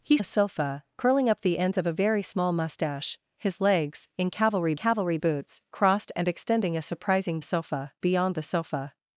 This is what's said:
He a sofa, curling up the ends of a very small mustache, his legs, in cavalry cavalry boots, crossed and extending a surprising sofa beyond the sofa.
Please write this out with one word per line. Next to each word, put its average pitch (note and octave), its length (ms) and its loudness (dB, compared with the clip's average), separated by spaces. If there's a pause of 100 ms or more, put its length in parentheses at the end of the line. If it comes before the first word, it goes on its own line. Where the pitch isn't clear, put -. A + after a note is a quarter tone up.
He D4 140 4
a C#4 80 -2
sofa, C#3+ 600 -2 (120)
curling B3+ 340 2
up G#3+ 120 0
the F3 160 2
ends F#3 200 2
of E3+ 80 0
a E3+ 60 0
very G3+ 300 0
small F3+ 300 0
mustache, D#3+ 640 -4 (200)
his - 220 -4
legs, F3 480 2 (100)
in F3+ 120 0
cavalry F#3 440 2
cavalry F#3+ 420 0
boots, D#3 460 -2 (100)
crossed G3 420 2
and F3 140 0
extending F#3 480 0
a D#3+ 60 -2
surprising F#3 580 -2
sofa C#3+ 580 -4
beyond F3+ 340 2
the D#3 80 -2
sofa. D3 520 -4 (220)